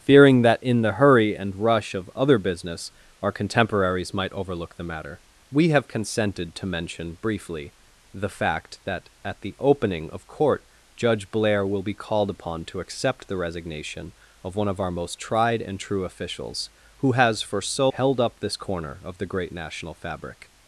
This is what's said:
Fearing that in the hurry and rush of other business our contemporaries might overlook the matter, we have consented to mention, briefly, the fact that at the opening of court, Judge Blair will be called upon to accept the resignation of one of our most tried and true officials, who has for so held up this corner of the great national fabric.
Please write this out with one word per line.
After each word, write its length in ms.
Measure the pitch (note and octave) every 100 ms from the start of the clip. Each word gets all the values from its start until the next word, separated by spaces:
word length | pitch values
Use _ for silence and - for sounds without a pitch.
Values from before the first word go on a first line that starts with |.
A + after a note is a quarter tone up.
Fearing 400 | - C#3 C#3 B2+
that 220 | A#2 A2+
in 180 | B2+ A#2+
the 120 | A2
hurry 420 | G2 C#3+ B2+ G#2+
and 200 | E2+ G2
rush 380 | F#2+ A2+ A2 -
of 160 | G2 F2+
other 240 | - C3+ B2
business 520 | F#2+ F2 F2 E2+ - - - _
our 100 | G2+
contemporaries 840 | - G2+ A#2+ A2+ G#2 F#2 F#2 F2
might 180 | G2+ F#2+
overlook 420 | - F#2 F2 E2
the 80 | -
matter, 380 | E2+ D#2+ D2+ E2+ _ _ _
we 180 | C#3 E3+
have 180 | D3 -
consented 680 | A#2 G#2 - G#2+ F#2+ E2+
to 100 | -
mention, 520 | G2 F2 E2+ - E2 E2
briefly, 520 | A2 G#2 - E2 D2 _ _ _ _
the 180 | G2 F#2+
fact 500 | - G2+ E2 - -
that 260 | - F2 - _
at 180 | G2+ F#2
the 140 | G2+ -
opening 500 | C#3 C#3 G#2+ E2+ E2
of 140 | -
court, 400 | - - D3+ F#2+ _ _ _
Judge 340 | - A#2+ A2+ G2
Blair 380 | A2 G#2+ G#2 G2
will 160 | G2+
be 100 | G2
called 380 | G2 - G#2+ G2+
upon 340 | F2+ E2+ E2
to 140 | D#2+ F#2
accept 480 | E2 - C3 - -
the 100 | F#2+
resignation 760 | E2+ E2+ E2+ D#2 D2+ - E2 - - _
of 120 | F#2+
one 120 | G2 G#2
of 120 | F#2+
our 120 | F#2
most 280 | F2 E2+ -
tried 420 | - A2+ A#2 A2+
and 180 | F#2+ F#2+
true 240 | - G2+
officials, 680 | F2+ - F2+ - A#1+ - - _ - -
who 140 | C3+
has 320 | B2 A#2+ A2
for 200 | - G2+
so 320 | - - C3+
held 280 | - C3+ B2+
up 200 | A#2 -
this 160 | G2+ -
corner 440 | - F#2 D2+ D2+
of 140 | E2+ F2+
the 80 | F#2+
great 260 | F#2+ E2+
national 420 | F2 D#2+ - E2+
fabric. 560 | D2+ F2+ D2+ D2 B1 - _